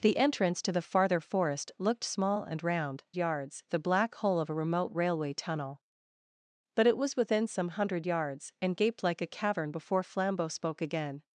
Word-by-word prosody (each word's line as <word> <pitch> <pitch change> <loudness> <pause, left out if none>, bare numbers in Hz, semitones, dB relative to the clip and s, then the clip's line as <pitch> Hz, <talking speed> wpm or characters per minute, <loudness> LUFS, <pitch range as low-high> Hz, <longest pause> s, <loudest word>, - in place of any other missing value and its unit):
The 215 0 +5
entrance 205 -11 +3
to - - +1
the 180 -1 +1
farther 185 +1 +3
forest 160 -4 -1
looked 220 +5 0
small 200 +1 +1
and 160 -5 -7
round, 155 -6 -1
yards 155 -5 -2
the 170 - 0
black 185 +7 +2
hole 190 -6 +2
of 155 - -3
a 155 - -3
remote 165 +3 0
railway 165 -5 0
tunnel. 145 -5 -5 0.9
But 225 0 +6
it 235 - +7
was 275 +1 -1
within 220 -2 +3
some 180 -3 -3
hundred 185 -5 -1
yards, 155 -5 -2
and 185 -1 0
gaped 220 +1 +1
like 175 -1 +1
a 170 - -1
cavern 165 -7 -2
before 185 +3 -1
Flambeau 190 -3 -1
spoke 160 +1 -4
again. 150 -3 -3
175 Hz, 185 wpm, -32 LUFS, 160-195 Hz, 0.9 s, it